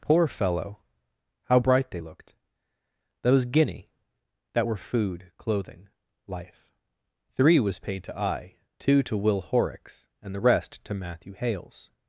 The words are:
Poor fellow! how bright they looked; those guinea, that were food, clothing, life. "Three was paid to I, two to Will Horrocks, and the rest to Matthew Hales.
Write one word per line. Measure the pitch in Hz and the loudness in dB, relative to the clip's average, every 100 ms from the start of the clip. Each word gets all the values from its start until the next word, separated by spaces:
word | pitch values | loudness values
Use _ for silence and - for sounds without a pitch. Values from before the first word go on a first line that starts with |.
Poor | - 165 165 | 4 2 2
fellow! | - 95 87 85 104 _ _ _ _ _ _ | 0 -2 -2 -6 -14 _ _ _ _ _ _
how | _ 127 | _ 2
bright | 123 131 - | 4 2 0
they | 87 | -10
looked; | 82 - - _ _ _ _ _ _ _ _ _ | -10 -18 -20 _ _ _ _ _ _ _ _ _
those | 123 135 | 2 2
guinea, | 123 143 131 85 - _ _ _ _ _ _ | 2 0 0 -4 -18 _ _ _ _ _ _
that | 117 | -2
were | 113 107 | -2 -4
food, | - 120 104 90 - _ | -2 -2 0 -4 -12 _
clothing, | - 104 95 87 104 _ _ _ - | -4 -4 -4 -16 -20 _ _ _ -12
life. | 90 87 _ _ _ _ _ _ _ _ | -12 -12 _ _ _ _ _ _ _ _
"Three | - 143 170 | 2 4 4
was | 104 - | 2 -4
paid | - 95 | -8 -8
to | - 90 | -10 -6
I, | 101 69 95 _ _ _ | -4 -4 -10 _ _ _
two | - 143 | 2 2
to | 131 104 | 2 0
Will | 104 101 | 0 0
Horrocks, | - 123 90 - - - _ _ | 0 -2 -2 -6 -20 -20 _ _
and | 104 | -10
the | 98 | 0
rest | 120 98 - - | 2 2 -2 -18
to | - | -8
Matthew | 101 90 85 95 | -6 -6 -10 -14
Hales. | 98 123 95 - - - _ | -6 -4 -4 -10 -20 -20 _